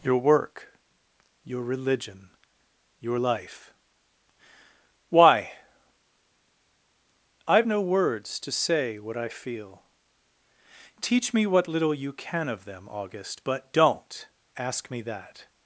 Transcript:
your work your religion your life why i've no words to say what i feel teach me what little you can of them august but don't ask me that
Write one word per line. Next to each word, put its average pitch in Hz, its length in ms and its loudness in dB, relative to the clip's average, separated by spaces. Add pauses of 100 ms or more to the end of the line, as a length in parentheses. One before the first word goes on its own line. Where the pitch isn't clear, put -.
your 127 140 2
work - 600 0 (640)
your 123 180 -6
religion 123 680 -4 (720)
your 120 200 -2
life 117 560 -4 (1400)
why 156 440 6 (2000)
i've 220 180 6
no 214 160 0
words 180 600 0
to - 120 -8
say 131 460 -2
what 107 180 -10
i 117 120 -4
feel 107 560 -12 (1160)
teach 240 320 0
me 220 140 2
what 185 200 4
little 160 280 0
you 135 180 -6
can 156 380 -6
of 101 160 -8
them 98 240 -14
august 101 520 -10
but 131 300 -6
don't - 540 2 (320)
ask 127 320 -6
me 123 120 -6
that 104 440 -12 (200)